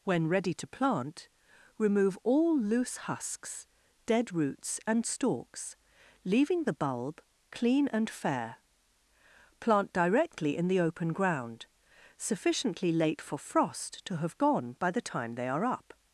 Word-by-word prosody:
When 175 -5 +2
ready 185 +1 +1
to - - -9
plant, 270 +1 -2 0.5
remove 200 -3 +3
all 310 +7 +5
loose 240 +1 0
husks, - - -6 0.4
dead 230 -4 +2
roots, 155 -5 -2
and 225 +1 +2
stalks, - - -2 0.5
leaving 290 - +3
the - - 0
bulb 140 0 -4 0.3
clean 265 +4 +3
and 220 -1 0
fair. - - -4 1.0
Plant 210 -4 +3
directly 180 - +2
in 170 +1 0
the 190 0 +3
open 165 0 0
ground, 150 -11 -1 0.5
sufficiently 230 - 0
late 160 -1 +1
for 150 - -7
frost 320 - -1
to 185 -5 -4
have 170 +1 -4
gone 255 - +2
by 180 0 +2
the 240 - -1
time 115 - -5
they 125 0 -4
are 145 - 0
up. 255 - -3
195 Hz, 140 wpm, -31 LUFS, 160-240 Hz, 1.0 s, all